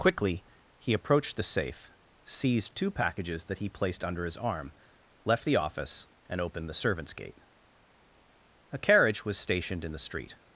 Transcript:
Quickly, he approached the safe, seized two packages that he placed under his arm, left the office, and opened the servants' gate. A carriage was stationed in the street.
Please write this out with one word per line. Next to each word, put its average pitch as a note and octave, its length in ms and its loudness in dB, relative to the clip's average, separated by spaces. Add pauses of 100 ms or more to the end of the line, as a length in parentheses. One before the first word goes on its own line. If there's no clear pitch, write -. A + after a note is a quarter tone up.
Quickly, G2 420 2 (360)
he A2+ 160 2
approached C#3+ 420 2
the A2 60 -2
safe, - 480 -4 (340)
seized - 480 0
two G3 160 -2
packages E2+ 560 -2
that G2 140 -6
he G2+ 100 -4
placed - 340 -2
under F2 220 -4
his E2+ 100 -4
arm, E2 380 -6 (520)
left A2+ 200 2
the D3 100 4
office, D#2 520 -2 (200)
and F2+ 140 -2
opened E2+ 260 -4
the D2+ 60 -8
servants' E2 400 -2
gate. - 240 -12 (1400)
A C#3+ 60 -6
carriage D3+ 460 6
was - 120 0
stationed F2 480 -2
in D#2+ 60 -4
the D#2 80 -6
street. - 380 -6 (180)